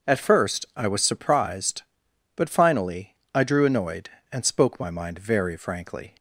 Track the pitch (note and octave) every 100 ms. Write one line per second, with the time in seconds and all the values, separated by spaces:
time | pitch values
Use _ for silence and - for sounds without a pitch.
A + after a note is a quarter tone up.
0 | - C3+ - E3+ G2 - - - A2 G2
1 | - A#2 - D3 G2+ F#2+ - - _ _
2 | _ _ _ - E3+ - E3+ C3+ F2+ F2
3 | F#2+ _ _ C3+ C3 C#3+ C#3+ B2+ F2 E2
4 | - - _ C3 - - C3 - F2 E2+
5 | E2+ E2+ G2+ G#2+ F2+ E2 - F2+ E2+ C2+
6 | G2+ _